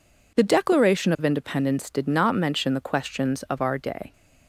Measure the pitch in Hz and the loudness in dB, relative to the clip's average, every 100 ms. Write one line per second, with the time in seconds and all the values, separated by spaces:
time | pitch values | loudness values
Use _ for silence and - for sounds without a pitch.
0 | _ _ _ - 208 339 - 330 208 190 | _ _ _ 0 4 2 4 4 4 4
1 | 185 160 151 143 - 139 135 135 - - | 0 2 0 0 -2 -2 0 -2 -2 -4
2 | 139 151 208 190 156 147 135 135 - 143 | 0 2 2 0 -2 -2 -2 -4 -2 -4
3 | - - 135 135 - 131 131 135 135 - | -4 -4 -2 -4 -6 -4 -2 -4 -8 -10
4 | - _ _ _ | -14 _ _ _